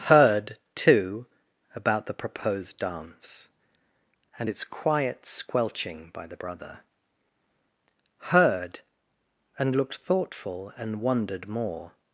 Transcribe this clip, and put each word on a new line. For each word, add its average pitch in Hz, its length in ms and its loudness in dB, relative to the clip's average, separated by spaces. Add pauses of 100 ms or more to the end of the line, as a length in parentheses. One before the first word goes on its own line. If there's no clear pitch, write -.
Heard, 110 520 6 (160)
too, 110 540 4 (480)
about 107 320 0
the 101 60 -8
proposed - 680 -6
dance, 82 720 -10 (880)
and 113 100 -2
its - 160 -6
quiet 147 640 -2
squelching 85 880 -4
by 85 120 -12
the 87 120 -16
brother. 80 420 -12 (1400)
Heard, 98 600 2 (800)
and 135 180 0
looked 135 220 -2
thoughtful, 101 800 -4
and 110 240 -6
wondered 104 460 -2
more. 92 440 -6 (220)